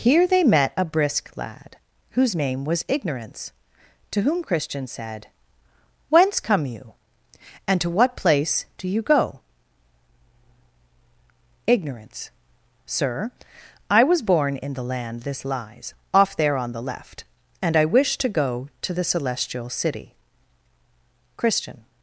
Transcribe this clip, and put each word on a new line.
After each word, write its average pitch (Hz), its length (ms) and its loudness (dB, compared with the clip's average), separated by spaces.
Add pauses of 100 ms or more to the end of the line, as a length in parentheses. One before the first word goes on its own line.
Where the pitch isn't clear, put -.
Here 311 240 6
they 370 180 2
met 160 340 4
a 185 80 0
brisk 156 500 -2
lad, 113 400 -10 (360)
whose 247 220 2
name 139 320 -2
was 160 220 -2
Ignorance, 147 640 -6 (640)
to 208 80 0
whom 320 240 0
Christian 143 420 -4
said: 110 400 -10 (840)
Whence 370 300 4
come 170 280 0
you, 117 260 -12 (760)
and 190 140 0
to 170 100 -2
what 233 240 2
place 156 500 0 (120)
do - 100 -8
you 202 160 -2
go? 220 380 2 (2250)
Ignorance. 147 640 -2 (560)
Sir, 139 460 -2 (580)
I 220 140 6
was 320 180 2
born 151 320 2
in 143 200 -6
the 127 100 -6
land 120 380 -6
this 135 220 -6
lies 120 500 -8 (200)
off 196 220 4
there 147 200 2
on 120 140 -2
the 120 120 -6
left, - 420 -10 (360)
and 160 160 0
I 156 80 6
wish 226 340 2
to 247 100 -2
go 139 400 -2 (140)
to 185 100 -6
The 170 120 -2
Celestial 123 640 -4
City. - 460 -6 (1200)
Christian. - 500 -2 (160)